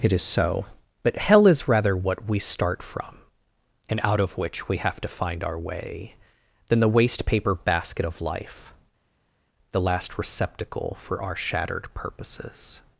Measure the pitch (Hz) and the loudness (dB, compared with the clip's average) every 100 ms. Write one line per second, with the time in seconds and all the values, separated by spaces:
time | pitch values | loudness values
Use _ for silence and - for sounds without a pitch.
0 | 110 92 - - 85 92 - - _ _ | 4 4 2 2 2 0 -6 -16 _ _
1 | 120 - - 208 202 156 - 110 104 92 | -2 -2 6 8 8 6 4 2 4 2
2 | 92 92 104 104 - - 90 92 - - | 0 -2 -2 0 0 0 0 -2 -8 -10
3 | - - _ _ _ _ _ _ - 110 | -10 -16 _ _ _ _ _ _ -6 -2
4 | 104 104 95 - 85 - - 95 98 - | 0 0 0 -2 -4 -6 -4 -2 -2 -4
5 | - - 87 85 80 82 85 85 - 87 | -10 -6 -6 -4 -6 -6 -6 -8 -8 -12
6 | 101 - _ _ _ _ _ 117 110 113 | -14 -18 _ _ _ _ _ 4 6 6
7 | 120 - - 110 101 92 - 85 - - | 4 2 2 2 2 0 0 0 -2 -2
8 | 82 - 80 82 - - - - _ _ | -4 -4 -6 -6 -8 -18 -20 -20 _ _
9 | _ _ _ _ _ _ _ 98 92 90 | _ _ _ _ _ _ _ -2 0 0
10 | - - - - 90 - - - - - | -4 -6 -4 -2 -2 -4 -8 -6 -6 -8
11 | - 92 98 87 - 85 82 90 - - | -8 -6 -6 -6 -4 -4 -4 -6 -8 -10
12 | - - - - - - - - _ | -10 -8 -6 -6 -6 -10 -10 -10 _